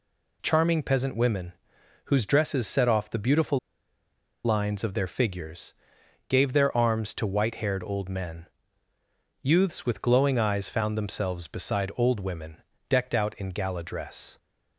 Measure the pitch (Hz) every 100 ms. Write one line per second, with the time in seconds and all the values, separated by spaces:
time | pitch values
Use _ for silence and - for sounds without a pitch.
0 | _ _ _ _ - 160 170 165 - 135
1 | 135 110 120 101 90 - _ _ _ _
2 | - 139 107 143 156 135 110 - 120 107
3 | - 110 110 151 156 131 _ _ _ _
4 | _ _ _ _ 117 107 104 101 107 101
5 | 95 - 117 90 80 82 - _ _ _
6 | _ _ _ 131 135 139 139 120 117 113
7 | 107 - 104 98 113 - 104 98 - 101
8 | 92 95 87 82 82 _ _ _ _ _
9 | _ _ _ _ 127 170 190 - - -
10 | - 123 139 127 110 101 - 117 107 107
11 | 104 - 95 90 - - - 104 98 -
12 | 123 110 95 85 80 78 _ _ _ 127
13 | - 117 104 - 95 90 95 90 85 85
14 | 76 - - - _ _ _